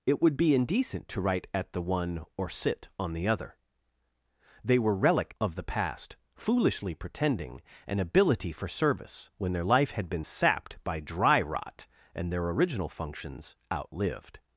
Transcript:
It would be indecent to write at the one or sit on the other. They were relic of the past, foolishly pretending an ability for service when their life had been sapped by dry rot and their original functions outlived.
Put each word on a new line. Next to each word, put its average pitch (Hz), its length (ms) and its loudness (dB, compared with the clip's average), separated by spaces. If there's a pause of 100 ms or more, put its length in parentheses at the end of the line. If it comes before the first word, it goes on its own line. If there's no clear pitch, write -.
It 139 160 4
would 160 140 6
be 151 200 6
indecent 131 540 0
to - 120 -2
write 92 320 0
at 95 200 -2
the 92 80 -2
one 87 440 0 (120)
or 92 120 -4
sit - 380 -2 (120)
on 87 140 -4
the 82 140 -2
other. 104 300 -2 (1080)
They 127 140 4
were 110 180 4
relic 123 440 2
of 90 160 0
the 90 80 -6
past, - 520 -4 (200)
foolishly 175 580 2
pretending 82 680 -4 (240)
an 101 140 -2
ability 110 520 2
for 90 160 -6
service - 720 -2
when 92 140 0
their 87 120 0
life 127 280 4
had 92 160 -4
been 80 160 -2
sapped - 640 0
by 82 160 -4
dry 92 420 2
rot - 460 -8 (260)
and 87 180 -2
their 87 160 0
original 101 400 0
functions - 680 -10 (160)
outlived. 82 680 -4 (160)